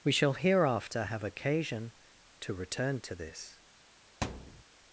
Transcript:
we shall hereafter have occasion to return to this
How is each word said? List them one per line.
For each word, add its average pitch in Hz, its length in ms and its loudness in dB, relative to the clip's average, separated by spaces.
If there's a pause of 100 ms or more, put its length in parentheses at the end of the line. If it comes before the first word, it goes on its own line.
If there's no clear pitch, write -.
we 147 80 4
shall 139 220 4
hereafter 131 720 4
have 104 220 -4
occasion 123 680 -2 (480)
to - 140 -6
return 127 480 -2
to - 140 -10
this - 440 -12 (1300)